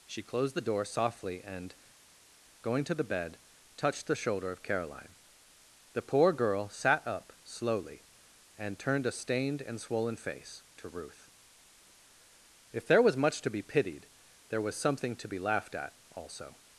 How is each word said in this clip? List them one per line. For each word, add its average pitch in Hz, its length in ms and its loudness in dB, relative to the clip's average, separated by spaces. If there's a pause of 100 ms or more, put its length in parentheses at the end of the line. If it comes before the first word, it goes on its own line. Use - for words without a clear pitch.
She - 180 -8
closed 131 320 0
the 120 140 0
door 104 160 4
softly 104 560 0
and, 92 340 -8 (880)
going 127 220 0
to 170 100 -2
the 156 100 0
bed, 87 340 -2 (380)
touched - 300 0
the 160 80 2
shoulder 95 360 -2
of 90 120 -8
Caroline. 82 520 -4 (800)
The 117 100 -2
poor 160 300 6
girl 104 360 2
sat 139 380 2
up 98 260 -6 (100)
slowly 98 600 -4 (520)
and 101 220 -6
turned 139 280 0
a 110 60 2
stained 135 480 -2
and 113 200 -8
swollen 113 360 -2
face - 460 -10 (140)
to - 120 -12
Ruth. 80 420 -12 (1400)
If 117 140 -6
there 202 160 8
was 180 140 6
much 143 260 2
to 131 80 0
be 107 120 -2
pitied 92 460 0 (400)
there 110 120 0
was 107 160 0
something 131 400 0
to - 100 -12
be 98 120 -4
laughed 101 360 0
at, 73 200 -6 (200)
also. 78 400 -12 (240)